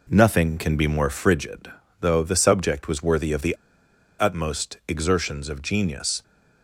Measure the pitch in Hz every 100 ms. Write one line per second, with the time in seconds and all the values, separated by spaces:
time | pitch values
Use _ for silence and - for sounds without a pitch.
0 | - 95 110 87 82 82 78 76 76 76
1 | 71 - 98 80 - 50 - - _ _
2 | 87 82 82 90 - 101 82 69 - 78
3 | 82 80 76 76 85 - _ _ _ _
4 | _ _ 104 87 78 - - - - 78
5 | 80 90 - 73 71 71 71 104 95 65
6 | - - _ _ _ _